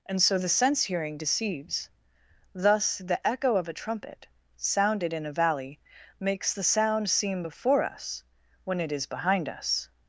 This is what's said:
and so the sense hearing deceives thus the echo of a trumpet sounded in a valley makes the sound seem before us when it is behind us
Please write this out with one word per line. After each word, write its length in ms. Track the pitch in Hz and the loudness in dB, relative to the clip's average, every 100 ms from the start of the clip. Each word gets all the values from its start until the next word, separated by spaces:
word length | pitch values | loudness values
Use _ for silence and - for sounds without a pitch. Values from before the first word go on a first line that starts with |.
| - | -4
and 140 | 190 | 0
so 160 | - 190 | 2 2
the 120 | 180 | 0
sense 340 | - 262 294 | 2 2 2
hearing 320 | - 180 151 151 | -2 -2 -2 -4
deceives 720 | 156 - 220 151 147 - - _ _ _ _ - _ | -2 -2 -2 -4 -6 -8 -8 _ _ _ _ -20 _
thus 440 | 185 196 214 - - | 2 4 4 2 -4
the 280 | 185 175 | -2 0
echo 300 | - 254 262 | 0 2 2
of 140 | 208 170 | 2 0
a 40 | |
trumpet 540 | 160 - 220 - - - _ _ _ | -8 -4 -4 -6 -14 -20 _ _ _
sounded 560 | - - 208 214 170 | -2 2 2 2 0
in 120 | 160 | -2
a 60 | 151 | -2
valley 480 | 147 165 147 131 147 _ - - _ | 2 2 2 -4 -12 _ -20 -20 _
makes 340 | 196 196 - | -2 -2 -4
the 100 | - | -2
sound 460 | 185 214 220 220 208 | 0 2 2 2 0
seem 340 | - 202 185 | 0 0 -2
before 420 | 165 - 254 277 | -6 -2 2 4
us 400 | 127 - - - _ _ _ _ | 2 -4 -10 -12 _ _ _ _
when 160 | - 180 | -4 -2
it 120 | 160 | 0
is 140 | 147 - | -4 -4
behind 440 | 131 156 196 143 | -4 0 0 0
us 400 | - - - - _ | -6 -4 -4 -6 _